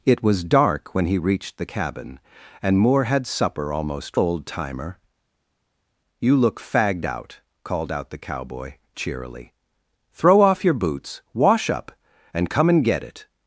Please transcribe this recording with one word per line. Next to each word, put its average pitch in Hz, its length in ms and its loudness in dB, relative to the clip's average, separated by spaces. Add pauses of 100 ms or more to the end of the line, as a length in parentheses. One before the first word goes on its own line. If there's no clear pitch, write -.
It 123 200 2
was 104 200 2
dark 92 520 0
when 92 100 2
he 92 140 0
reached 92 380 -2
the 87 80 -6
cabin, 67 580 -8 (420)
and 98 160 4
Moore 127 240 4
had 131 240 -2
supper 76 460 -4
almost 73 460 -4
old 85 280 0
timer, 71 520 -8 (1200)
you 127 160 4
look 120 240 2
fagged 101 460 -2
out," 60 340 -10 (240)
called 82 280 -4
out 73 180 -6
the - 140 -14
cowboy, 65 540 -10 (180)
cheerily. 62 580 -10 (600)
"Throw 190 280 6
off 196 240 2
your 175 80 4
boots, 82 480 -4 (140)
wash 180 340 2
up, - 220 -4 (420)
and 87 160 0
come 165 220 2
and 165 120 4
get 104 200 0
it!" - 240 -18 (200)